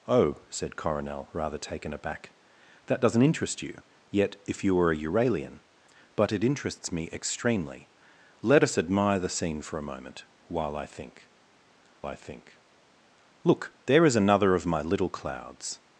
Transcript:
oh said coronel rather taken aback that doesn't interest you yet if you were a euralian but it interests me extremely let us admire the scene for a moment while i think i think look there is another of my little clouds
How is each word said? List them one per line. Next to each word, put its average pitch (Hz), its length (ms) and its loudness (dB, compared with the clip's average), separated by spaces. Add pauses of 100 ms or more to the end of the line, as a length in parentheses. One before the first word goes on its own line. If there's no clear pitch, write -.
oh 92 420 4
said - 260 -8
coronel 71 580 -4
rather 76 240 -4
taken 78 360 -10
aback 76 400 -10 (520)
that 123 160 -2
doesn't 113 200 4
interest 147 400 0
you 71 160 -10 (340)
yet 98 240 0 (120)
if - 160 -6
you 98 120 4
were 87 160 4
a 80 60 2
euralian 78 640 0 (540)
but 101 160 2
it 101 120 -2
interests 123 480 -2
me 82 200 -6
extremely 85 760 -4 (520)
let 139 220 6
us - 140 0
admire 101 400 2
the 92 120 -2
scene 78 320 -4
for 80 180 -8
a 76 40 -8
moment 65 420 -12 (220)
while 78 300 -4
i 69 100 -8
think - 420 -18 (760)
i 69 100 -8
think - 440 -18 (840)
look - 300 0 (140)
there 156 180 6
is 135 100 4
another 101 400 6
of 85 100 0
my 82 160 0
little 87 280 0
clouds 64 720 -12 (180)